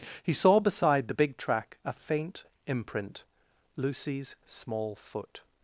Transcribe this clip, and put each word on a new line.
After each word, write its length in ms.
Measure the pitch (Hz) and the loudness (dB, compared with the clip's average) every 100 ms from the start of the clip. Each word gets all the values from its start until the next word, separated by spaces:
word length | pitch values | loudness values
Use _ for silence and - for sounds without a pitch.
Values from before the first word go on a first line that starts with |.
| - - | -16 -6
He 100 | - | -2
saw 260 | 151 185 208 | 4 6 6
beside 480 | 208 - 160 143 113 | 4 2 4 4 2
the 60 | |
big 260 | 139 147 135 | 2 0 0
track 400 | - 113 - - | -2 -2 -2 -10
a 80 | - | -10
faint 520 | - - 156 160 - - _ - | -10 -4 -4 -4 -12 -20 _ -6
imprint 580 | 127 107 110 98 - _ _ _ _ _ - | -6 -4 -6 -8 -14 _ _ _ _ _ -4
Lucy's 600 | 135 135 - 139 135 - - | -4 -4 -6 -8 -10 -16 -16
small 500 | - - 113 107 104 | -14 -6 -4 -4 -8
foot. 460 | - 107 98 - _ _ | -10 -10 -10 -18 _ _